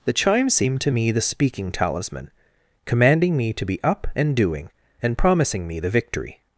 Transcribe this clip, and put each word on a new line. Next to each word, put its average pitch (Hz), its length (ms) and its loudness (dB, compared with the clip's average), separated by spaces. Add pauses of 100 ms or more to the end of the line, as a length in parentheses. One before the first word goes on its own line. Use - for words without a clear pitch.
The 120 80 0
chime 240 360 2
seemed 131 320 0
to 147 100 0
me 113 220 0
the 113 100 0
speaking 104 520 -2
talisman, 73 580 -4 (540)
commanding 151 520 4
me 113 160 -2
to - 120 -6
be 92 180 -4
up - 320 -2
and 147 200 0
doing, 82 360 0 (320)
and 120 160 -2
promising 147 500 2
me 82 120 -6
the 87 100 -2
victory. - 500 -2 (180)